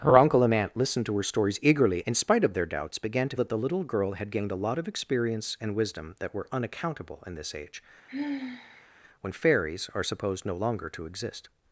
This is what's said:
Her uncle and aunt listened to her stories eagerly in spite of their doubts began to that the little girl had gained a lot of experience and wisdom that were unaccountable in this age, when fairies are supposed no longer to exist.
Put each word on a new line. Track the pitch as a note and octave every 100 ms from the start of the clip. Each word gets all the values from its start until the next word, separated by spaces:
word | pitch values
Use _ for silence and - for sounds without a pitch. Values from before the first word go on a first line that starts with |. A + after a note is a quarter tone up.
Her | D3 B2+
uncle | D3 B2+
and | A#2+
aunt | A2 G2
listened | A2+ - B2
to | A2 G#2
her |
stories | G2 - G2+ G2+
eagerly | D3 D3 A#2 F2 -
in |
spite | A#2 - A#3
of | C#3+
their | F#2
doubts | E2+ D#2 D2+ -
began | - B2+ C3+
to | B2
that | A#2+
the | A2
little | C3 F3+
girl | D#3+ G#2+ G2
had | F#2+ G#2
gained | G#2 G2+
a | F#2
lot | G#2+ C#3
of | E3+
experience | - - B2+ A#2 A2 - -
and | A2
wisdom | G2+ G#2+ - D#2+ -
that | F#2+
were | G#2 -
unaccountable | B2+ A2+ - E3+ D3+ F2 D#2 -
in |
this | E2+ D2+
age, | D#2 D2 - _ - - C4+ D4 C#4 C4 B3 - - - - - _
when | G2
fairies | - E3 B2+ D#2 E2+ -
are | G#2
supposed | - - G2+ F#2
no | G#2
longer | F2+ A2+ G#2+ D#2+
to | - E2
exist. | F#2 A2 - - _ _